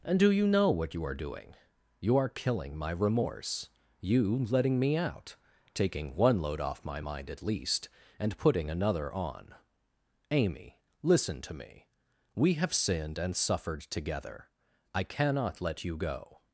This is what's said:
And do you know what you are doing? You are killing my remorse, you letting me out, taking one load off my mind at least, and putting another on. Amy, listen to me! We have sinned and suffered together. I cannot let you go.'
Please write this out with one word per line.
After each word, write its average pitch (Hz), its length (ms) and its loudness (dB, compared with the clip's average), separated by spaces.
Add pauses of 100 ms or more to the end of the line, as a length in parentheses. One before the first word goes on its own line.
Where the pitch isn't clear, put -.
And 185 160 2
do 202 120 8
you 202 160 4
know 202 240 4
what 82 220 0
you 82 100 -2
are 69 100 -4
doing? - 420 -8 (440)
You 117 180 4
are 135 120 2
killing 76 460 -4
my 78 160 -4
remorse, 104 760 0 (300)
you 113 500 2
letting 127 300 2
me 139 180 2
out, 160 380 -6 (400)
taking 76 400 -2
one 110 260 6
load 76 180 -2
off 69 240 -6
my 73 180 -6
mind 73 300 -8
at 71 120 -10
least, - 480 -2 (280)
and 104 200 -2
putting 85 320 2
another 85 420 0
on. 65 420 -6 (760)
Amy, 117 480 -2 (240)
listen 147 380 2
to - 120 -12
me! - 340 -14 (460)
We 160 200 4
have 156 200 -2
sinned 78 440 -2
and 90 180 -2
suffered 82 460 -2
together. - 680 -8 (440)
I 95 100 0
cannot 139 560 -2
let 82 240 -4
you 82 140 -4
go.' 80 420 -6 (140)